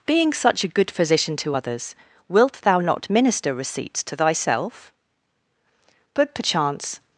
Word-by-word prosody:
Being 315 0 +3
such 240 -6 +2
a 195 - -4
good 200 +3 +1
physician 160 -3 +1
to 145 -1 -3
others, 125 -2 -5 0.3
wilt 235 +8 +4
thou 190 -3 +4
not 175 +3 -2
minister 225 - +2
receipts 130 +1 -5
to 145 - -10
thyself? 160 +6 -1 1.2
But 285 0 +1
perchance 150 -11 -2
180 Hz, 135 wpm, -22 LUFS, 150-240 Hz, 1.2 s, wilt